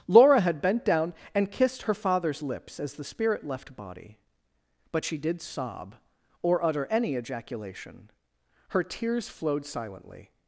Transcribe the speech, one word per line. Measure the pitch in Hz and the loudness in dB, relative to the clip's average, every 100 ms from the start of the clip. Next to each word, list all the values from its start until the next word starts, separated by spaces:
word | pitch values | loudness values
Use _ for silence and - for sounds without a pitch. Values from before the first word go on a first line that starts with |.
| - | 10
Laura | 196 277 269 | 10 10 8
had | 180 156 | 4 2
bent | 180 233 | 0 2
down | 208 160 165 - - | 2 2 0 -6 -4
and | 202 202 | -2 -2
kissed | - 254 - | 2 0 0
her | - | -4
father's | 208 190 185 165 139 | -2 2 2 0 -2
lips | 143 117 - - | -6 -6 -8 -8
as | 147 | -8
the | - | -8
spirit | 139 - 220 208 | -12 -2 -2 -2
left | 151 131 - | -4 -8 -8
body; | 127 98 87 87 107 _ _ _ _ _ _ _ | -14 -12 -12 -16 -20 _ _ _ _ _ _ _
but | 160 | -4
she | - 151 | -4 -4
did | 151 175 | -2 -4
sob, | - - 123 95 92 - _ _ _ _ | -8 -6 -6 -8 -12 -16 _ _ _ _
or | 175 175 | 2 2
utter | 165 147 135 | 2 0 0
any | 220 220 | 0 0
ejaculation; | 127 117 120 - 117 101 92 - 92 101 _ _ _ _ _ _ | -2 -4 -8 -6 -8 -8 -10 -16 -18 -20 _ _ _ _ _ _
her | 185 | -2
tears | 175 - 233 240 - | -2 -4 -2 -2 -4
flowed | - 160 147 | -4 0 0
silently. | 143 123 110 95 92 95 92 _ | -2 -8 -8 -10 -16 -18 -18 _